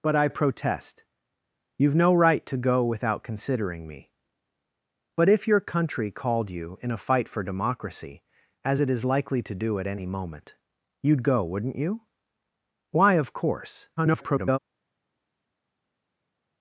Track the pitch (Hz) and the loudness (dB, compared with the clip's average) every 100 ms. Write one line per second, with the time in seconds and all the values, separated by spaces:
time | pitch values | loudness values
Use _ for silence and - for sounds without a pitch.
0 | 156 147 147 - 143 - 135 80 - - | 2 2 2 2 0 0 -2 -2 -6 -18
1 | _ _ _ _ _ _ _ - 143 156 | _ _ _ _ _ _ _ 0 2 4
2 | 175 180 165 160 - 127 123 127 120 110 | 4 6 4 4 -2 -2 2 2 0 0
3 | 117 101 - 110 - 123 98 85 80 71 | -2 -4 -6 -6 -2 -2 -2 -6 -10 -14
4 | - _ _ _ _ _ _ _ _ _ | -18 _ _ _ _ _ _ _ _ _
5 | _ - 170 208 - 208 - 170 165 - | _ 2 4 4 4 0 2 -2 -2 -2
6 | 107 - 127 117 104 90 82 95 123 113 | -4 -4 -2 -2 -2 -6 -8 -8 -6 -6
7 | - 131 117 113 95 95 110 123 95 - | 0 0 2 -4 -4 -2 -2 -4 -8 -10
8 | 73 71 _ _ _ _ 135 139 135 123 | -12 -16 _ _ _ _ -4 0 0 0
9 | 123 135 - 131 - 95 110 101 92 101 | 0 -2 0 -4 -4 -4 -2 -2 -4 -6
10 | 92 95 92 76 - _ _ _ _ _ | -6 -6 -6 -12 -18 _ _ _ _ _
11 | 143 147 123 123 85 95 120 - 151 226 | 0 2 2 0 0 -4 -4 -4 -6 -6
12 | _ _ _ _ _ _ _ _ _ 156 | _ _ _ _ _ _ _ _ _ 4
13 | 202 180 135 - 160 95 - - - - | 6 4 0 -2 -2 -2 -8 -16 -10 -2
14 | 160 160 - 139 101 131 _ _ _ _ | 2 0 0 0 2 0 _ _ _ _
15 | _ _ _ _ _ _ _ _ _ _ | _ _ _ _ _ _ _ _ _ _
16 | _ _ _ _ _ _ | _ _ _ _ _ _